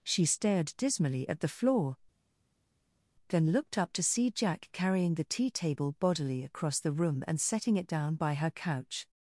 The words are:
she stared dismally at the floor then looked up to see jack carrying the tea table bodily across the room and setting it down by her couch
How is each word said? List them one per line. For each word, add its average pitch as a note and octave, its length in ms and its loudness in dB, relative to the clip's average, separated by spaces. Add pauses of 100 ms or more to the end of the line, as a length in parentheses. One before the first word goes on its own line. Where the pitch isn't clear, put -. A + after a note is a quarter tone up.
she - 220 2
stared F#3 520 2
dismally C#3+ 520 0
at - 120 -2
the E3 60 0
floor G3 500 0 (1300)
then D#3+ 220 4
looked B3+ 260 0
up F3 160 -2
to F3 100 -4
see A#3+ 260 0
jack - 420 -2
carrying F3+ 440 2
the D#3 80 -2
tea B3 260 -2
table D3 500 -2
bodily C#3 440 0
across D3 360 -4
the D#3 120 0
room D3 360 0
and D#3 120 0
setting A3 360 0
it F3+ 140 -2
down D#3 280 -2
by D3+ 200 0
her D#3 160 0
couch - 560 -6 (180)